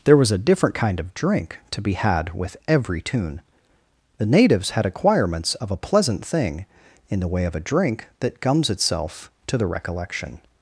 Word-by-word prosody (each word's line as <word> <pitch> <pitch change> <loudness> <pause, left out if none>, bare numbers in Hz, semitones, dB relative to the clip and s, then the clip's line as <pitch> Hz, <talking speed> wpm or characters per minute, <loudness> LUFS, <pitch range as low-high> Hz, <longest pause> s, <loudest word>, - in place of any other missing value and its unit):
There 145 +1 +9
was 130 -6 +5
a 105 - +1
different 185 - +3
kind 105 -6 -1
of 90 - -8
drink - - -2
to - - -5
be 100 -1 -1
had 90 -4 0
with 90 +2 -7
every 115 - +1
tune. 90 - -4 0.8
The - - -2
natives 140 - +5
had 110 - 0
acquirements 95 - +2
of 110 - -8
a 95 - -3
pleasant 205 - +1
thing 95 - -3 0.4
in 100 - -2
the 90 - -2
way 90 +1 -2
of 90 -2 -3
a - - -3
drink 135 - -1
that 125 - -3
gums 140 +2 +2
itself 105 - -1 0.2
to - - 0
the - - 0
recollection. 85 0 -6
105 Hz, 185 wpm, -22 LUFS, 90-140 Hz, 0.8 s, There